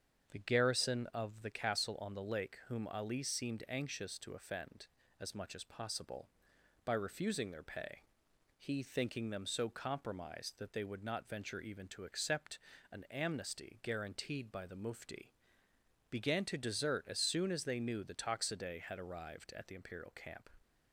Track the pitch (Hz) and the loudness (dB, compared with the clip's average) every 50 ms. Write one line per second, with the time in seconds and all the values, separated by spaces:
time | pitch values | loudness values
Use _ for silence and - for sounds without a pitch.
0 | _ _ _ _ _ _ - 101 - - 120 120 123 127 127 - - 131 123 120 | _ _ _ _ _ _ -10 -8 2 6 8 10 10 8 8 6 4 4 4 2
1 | 120 - - 117 110 107 110 110 110 110 - - - 110 104 - - - 107 - | 0 0 0 -2 -2 -2 -4 -6 -6 -6 -4 2 2 4 4 4 2 0 -2 -4
2 | 101 101 101 98 98 104 113 107 92 - - - - - 123 113 110 80 - 107 | -4 -4 -2 -2 0 2 2 2 2 0 -4 -14 -6 -2 0 0 0 0 -2 -2
3 | 107 110 120 131 139 - - - 127 120 113 110 - - 123 131 143 139 - - | 0 0 0 0 0 0 0 0 0 0 -2 -2 -2 -2 -2 -2 -2 -2 -2 -4
4 | 101 90 - - - - - - - - 101 90 76 - - - - - _ _ | -4 -4 -4 -8 -6 -8 -8 -10 -4 -4 -2 -2 -4 -6 -10 -16 -18 -18 _ _
5 | _ _ _ _ 101 95 - 104 92 - - 92 - _ - - 113 110 - - | _ _ _ _ -8 -6 -4 -4 -4 -4 -6 -8 -8 _ -6 -8 -4 -4 -4 -4
6 | 80 - 62 64 - - _ _ _ _ _ - - - _ _ _ 123 117 110 | -4 -6 -8 -8 -8 -12 _ _ _ _ _ -20 -20 -20 _ _ _ 4 4 4
7 | 98 95 - - 175 214 208 160 113 95 85 76 78 - - - - - - - | 4 0 0 2 2 2 4 2 0 0 -2 -8 -10 -6 -4 -4 -4 -4 -8 -12
8 | - _ _ _ _ _ _ _ _ _ _ _ - - 139 139 127 - - 135 | -16 _ _ _ _ _ _ _ _ _ _ _ -2 0 0 0 0 2 2 2
9 | 123 110 - 123 113 110 104 98 98 - - - 120 117 - - - 131 139 131 | 2 4 2 0 0 0 0 0 0 0 2 2 2 2 0 -2 -2 0 -2 0
10 | - 113 98 90 85 78 80 78 - - - - 104 101 - 110 104 98 101 98 | 0 -2 -2 -2 -4 -6 -6 -4 -6 -6 -4 -6 -8 -2 0 -2 0 0 -2 -2
11 | 101 113 117 110 - - 110 107 104 - - 95 - 107 101 98 95 98 - - | 0 0 -2 -2 -2 -4 -4 -4 -4 -4 -4 -4 -4 -4 -6 -6 -8 -8 -8 -8
12 | 95 85 - - - - 151 151 - - - - - - - - - - - 101 | -8 -6 -2 -2 2 4 2 2 2 -8 -12 -12 -12 -18 -20 -20 -14 -10 -10 -10
13 | 90 - - 131 156 170 160 120 - - - - - - - - - 120 113 107 | -8 -6 -2 0 2 2 2 0 0 -2 -4 -6 -8 -12 -12 -6 0 0 2 2
14 | 104 101 92 - - - 147 139 123 110 - 98 92 87 95 95 101 117 117 - | 0 -2 -4 -6 -4 -2 -2 -2 -2 -2 -4 -4 -4 -4 -6 -2 -2 -2 -2 -4
15 | - - - - - - _ _ _ _ - - _ _ _ _ _ _ _ _ | -8 -10 -10 -10 -10 -14 _ _ _ _ -20 -20 _ _ _ _ _ _ _ _
16 | _ _ - 117 107 143 151 185 196 - - 147 123 117 104 - 135 151 135 104 | _ _ -2 2 4 6 4 6 4 2 0 2 2 2 2 4 4 4 4 4
17 | - - - - - - - 160 185 190 180 156 - 139 123 120 117 117 117 107 | 2 -2 0 2 4 4 6 4 4 4 2 2 2 2 2 4 4 4 2 2
18 | 95 90 87 - - 113 113 - - - 110 90 95 90 85 82 - - 98 95 | 0 -2 -4 -2 2 0 2 2 2 0 2 0 0 -2 -2 -4 -4 -4 -4 -4
19 | 90 87 90 85 82 78 78 - - - - - - - 95 90 - - 90 85 | -2 -4 -4 -4 -4 -6 -6 -8 -10 -10 -10 -10 -8 -8 -10 -10 -8 -6 -6 -6
20 | - - _ - - 87 85 - - - - - - _ _ _ _ _ | -6 -8 _ -10 -8 -8 -8 -8 -12 -14 -20 -20 -20 _ _ _ _ _